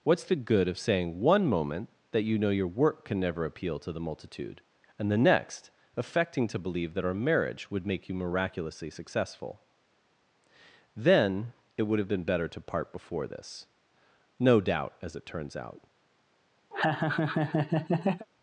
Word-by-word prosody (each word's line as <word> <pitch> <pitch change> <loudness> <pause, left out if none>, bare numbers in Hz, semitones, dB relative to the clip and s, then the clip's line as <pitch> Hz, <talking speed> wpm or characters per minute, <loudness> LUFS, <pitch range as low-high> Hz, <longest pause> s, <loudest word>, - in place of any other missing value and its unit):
What's 165 +3 +4
the 185 - +2
good 110 - +3
of 90 - -3
saying 90 -2 0
one 175 - +6
moment 80 - -1 0.2
that 110 - +1
you 110 0 +1
know 105 0 +2
your 100 -2 +1
work 155 - +1
can 105 -9 -2
never 85 -3 -1
appeal 75 - -5
to - - -8
the 80 - -8
multitude, 80 -2 -9 0.3
and 105 -1 -1
the 105 - +3
next, 120 - +4 0.3
affecting 170 -7 0
to - - -5
believe 85 -3 -4
that 95 - -2
our 90 - +1
marriage 125 +12 0
would 100 -2 -4
make 95 -2 -4
you 95 - -4
miraculously 90 -3 -3
successful?" - - -6 1.3
"Then 100 +4 +4 0.2
it 110 - -1
would 110 0 +2
have 105 -2 -1
been 95 -4 -1
better 85 -3 0
to - - -13
part - - -5
before - - -6
this." - - -13 0.7
"No 125 -4 +7
doubt - - -2
as - - -10
it - - -12
turns 75 -3 -8
out." - - -11
100 Hz, 155 wpm, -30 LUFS, 90-115 Hz, 1.3 s, No